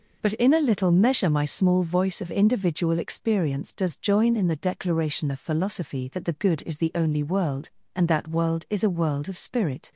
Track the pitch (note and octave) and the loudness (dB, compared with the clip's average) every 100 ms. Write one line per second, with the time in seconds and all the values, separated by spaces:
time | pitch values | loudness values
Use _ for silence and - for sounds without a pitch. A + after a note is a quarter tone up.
0 | _ _ G#3 G#3 B3 D#4+ C#4 G3+ F#3 F3 | _ _ -4 2 4 4 2 2 4 4
1 | A3+ C4 F3 D3 D3 - F#3 F#3 E3+ F3+ | 4 2 2 2 0 2 2 2 2 0
2 | F#3+ - F3+ F#3+ G#3 A#3 F#3 D#3+ E3 E3 | 0 -2 -4 2 2 2 -2 0 0 0
3 | - - - G#3 D#3 C#3 - - F#3 - | -2 -4 0 0 0 -2 -6 -4 -4 -2
4 | - G3+ A#3 A3+ F3 D#3 F3+ F#3 F#3 E3 | 0 2 2 2 0 0 -2 -2 -2 0
5 | D#3 - C#3+ C#3 - D#3 G3 - E3 C3+ | 0 -2 -4 -4 -2 -2 0 -4 -4 -6
6 | B2+ - - D3+ G3 D#3+ - D3+ E3 F3 | -6 -4 -4 0 0 0 -4 -2 -2 0
7 | D#3+ D3 D3 F#3+ E3 C3+ - - _ - | 0 0 -2 -2 -2 -4 -8 -20 _ -2
8 | E3 D#3 D#3+ D#3+ E3 E3 - G3+ G#3+ E3+ | 2 2 0 -2 0 -2 -2 -2 0 0
9 | D#3+ C#3+ D#3 F3+ - B3 F3 B2+ - | 0 0 -4 -6 -4 -2 -2 -4 -10